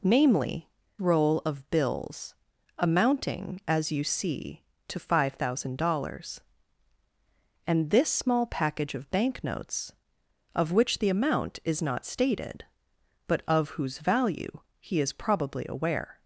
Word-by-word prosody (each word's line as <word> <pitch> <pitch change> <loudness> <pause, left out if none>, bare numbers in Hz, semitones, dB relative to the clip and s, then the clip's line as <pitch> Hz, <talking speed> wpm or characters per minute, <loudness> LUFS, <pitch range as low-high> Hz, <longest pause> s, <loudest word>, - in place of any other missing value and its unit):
"Namely, 195 - +4 0.3
roll 160 -4 +4
of 140 -3 -4
bills, 155 -6 -2 0.4
amounting 185 0 +1
as 160 -1 +1
you 145 -1 -1
see 145 - -3 0.2
to - - -5
five 135 0 +2
thousand 130 0 -3
dollars, 160 -4 -2 1.3
and 160 -2 +1
this 250 +9 +5
small 245 -2 +2
package 150 -7 -2
of 135 +1 -8
banknotes, 240 +7 -2 0.6
of 170 0 +1
which 230 +5 +4
the 210 - +2
amount 220 +11 0
is 160 0 -1
not 135 -6 -2
stated, 255 +1 -2 0.6
but - - +1
of 160 -1 +2
whose 135 -4 -5
value 205 +11 +1 0.3
he 170 -6 -2
is 140 -1 +1
probably 155 -10 -1
aware. - - -3
165 Hz, 120 wpm, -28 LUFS, 150-205 Hz, 1.3 s, this